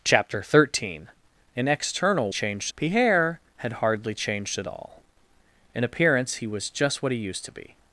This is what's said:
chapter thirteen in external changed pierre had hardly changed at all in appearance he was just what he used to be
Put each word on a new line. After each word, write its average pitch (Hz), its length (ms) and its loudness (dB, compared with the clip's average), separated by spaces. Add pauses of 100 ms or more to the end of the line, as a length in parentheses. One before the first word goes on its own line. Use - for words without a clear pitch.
chapter 107 380 2
thirteen 101 720 2 (440)
in 123 120 0
external 147 640 0
changed 101 500 -4
pierre 170 640 2 (160)
had 117 160 -4
hardly 110 400 0
changed 101 440 -4
at 98 80 -6
all - 380 -12 (720)
in 120 80 0
appearance 131 520 2
he 117 120 -6
was 104 220 -6
just - 340 -2
what 135 80 0
he 120 60 0
used 98 260 -6
to - 80 -14
be - 240 -16 (160)